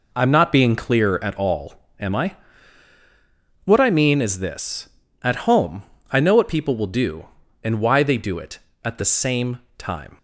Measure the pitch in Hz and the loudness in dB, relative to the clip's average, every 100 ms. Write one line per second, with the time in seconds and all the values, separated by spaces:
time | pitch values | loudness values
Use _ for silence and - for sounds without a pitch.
0 | _ 123 127 151 170 135 123 113 - 120 | _ -2 2 4 4 4 4 0 0 2
1 | 104 92 104 - 98 78 73 - _ _ | 2 0 -4 -4 -2 -2 -6 -20 _ _
2 | 101 104 185 - _ _ - _ _ _ | -4 -2 -4 -8 _ _ -20 _ _ _
3 | _ _ _ _ _ _ - 214 262 156 | _ _ _ _ _ _ 2 4 4 4
4 | 151 143 110 92 92 73 - - - _ | 4 2 0 -4 -6 -6 -10 -10 -14 _
5 | _ _ 123 123 - 233 87 92 - _ | _ _ -4 -2 2 2 2 -8 -16 _
6 | _ 135 165 220 - 160 147 117 98 110 | _ 0 4 4 2 -4 -2 -4 -2 -2
7 | 110 78 - _ _ _ 110 110 110 135 | -2 -4 -18 _ _ _ -4 -2 2 2
8 | 143 123 101 85 71 - _ _ 117 - | 2 0 -2 -8 -10 -18 _ _ -10 -4
9 | - - 131 123 123 120 _ - - 82 | -2 -2 -2 -2 -4 -8 _ -14 -10 -10
10 | - - | -12 -20